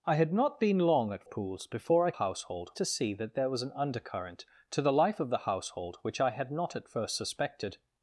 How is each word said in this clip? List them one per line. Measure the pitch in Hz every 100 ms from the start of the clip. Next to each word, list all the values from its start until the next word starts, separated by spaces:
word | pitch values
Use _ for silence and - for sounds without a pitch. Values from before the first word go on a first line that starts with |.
I | -
had | 156 160
not | 196 285 -
been | 214 190
long | 170 151 110
at | 98
Pools | - - 95 92
before | - 113 - 170
I | 175
household | - 98 92 - 87 87 -
to |
see | - - 113
that | 98 110
there | - 135
was | 127
an | 143
undercurrent | 139 143 120 - 98 90 87 - _ _
to | -
the | 143
life | 139 185 208
of | 135
the | 120
household | - 95 - - 87 -
which | 113 -
I | 131
had | 123 127
not | 151 175
at | 123 -
first | 120 107 -
suspected. | 107 - 143 - 101 - _ _